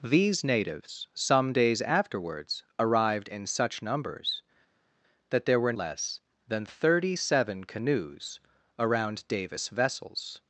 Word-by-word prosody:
These 180 - +4
natives, 120 -7 -1
some 130 -1 +3
days 115 -3 +4
afterwards, - - -1 0.2
arrived 110 -2 +3
in 105 -1 -10
such - - -1
numbers, - - -2 0.9
that - - +1
there 125 -1 +5
were 120 0 +2
less 95 - -4 0.3
than 110 -1 -3
thirty 175 - +2
seven 125 - +1
canoes 110 - -3 0.4
around 115 -2 0
Davis' 95 -3 -3
vessels. - - -2
115 Hz, 115 wpm, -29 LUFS, 105-135 Hz, 0.9 s, there